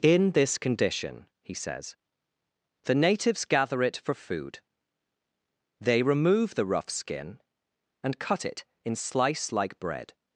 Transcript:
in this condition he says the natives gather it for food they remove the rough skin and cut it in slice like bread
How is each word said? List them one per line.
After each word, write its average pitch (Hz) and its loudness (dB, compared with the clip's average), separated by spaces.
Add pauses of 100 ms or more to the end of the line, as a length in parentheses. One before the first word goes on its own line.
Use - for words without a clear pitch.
in 175 6
this 139 2
condition 90 -2 (160)
he 95 -12
says 71 -10 (880)
the 127 2
natives 196 2
gather 135 0
it 127 -2
for 147 -2
food 78 -8 (1200)
they 120 2
remove 165 2
the 110 0
rough 92 -2
skin 80 -8 (640)
and 131 -2
cut - -4
it - -8 (180)
in 113 -2
slice 131 -2
like 101 -2
bread 78 -8 (220)